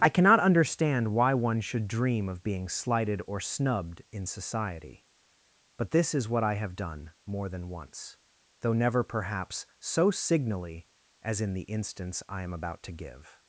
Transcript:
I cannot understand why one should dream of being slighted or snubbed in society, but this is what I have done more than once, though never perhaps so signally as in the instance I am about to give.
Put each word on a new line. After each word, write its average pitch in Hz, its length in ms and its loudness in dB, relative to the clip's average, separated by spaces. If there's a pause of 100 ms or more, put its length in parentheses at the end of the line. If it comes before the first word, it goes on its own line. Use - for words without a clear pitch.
I 156 60 6
cannot 196 300 8
understand 151 720 4
why 123 220 4
one 117 260 2
should 107 260 -2
dream 113 400 0
of 90 140 -6
being 92 260 -4
slighted 110 600 -2
or 98 120 -4
snubbed 95 600 -2 (100)
in 98 140 -6
society, 87 840 -8 (720)
but 117 140 -4
this 160 240 2
is 117 160 0
what 117 120 2
I 107 120 2
have 101 200 -4
done 80 380 -6 (140)
more 101 240 -4
than 90 180 -6
once, - 480 -12 (460)
though 117 100 2
never 117 320 4
perhaps 98 640 -6 (120)
so 180 320 2
signally 95 760 -2 (340)
as 107 200 -2
in 101 100 0
the 92 160 -4
instance 98 600 -6
I 98 140 -6
am 90 100 -6
about 85 300 -6
to 92 80 -12
give. 73 460 -14 (120)